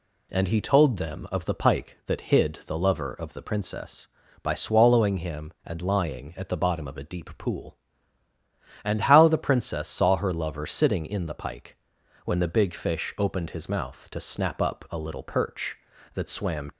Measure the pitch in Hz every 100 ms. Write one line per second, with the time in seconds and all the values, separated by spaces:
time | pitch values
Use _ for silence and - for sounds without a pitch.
0 | _ _ _ 92 95 107 - 139 151 101
1 | 80 76 73 95 - - 131 80 - -
2 | - 87 - 139 80 - - 78 95 80
3 | 69 - 80 - - 107 - - - -
4 | - _ _ - 78 80 - 110 120 120
5 | 107 95 85 73 78 _ - 82 90 98
6 | 85 65 69 85 95 85 87 80 71 67
7 | 69 90 - - - 98 - _ _ _
8 | _ _ _ _ _ _ _ - 104 107
9 | 104 147 160 156 - 127 - 76 - -
10 | 92 95 98 82 80 73 76 - 147 98
11 | 78 101 82 - - 64 - _ _ _
12 | _ _ - 87 85 110 98 - 92 82
13 | - - 101 92 85 82 - 101 69 -
14 | - - - - 92 - 90 - - 82
15 | 78 69 - 131 - - - - _ -
16 | - - 87 - 101 78 71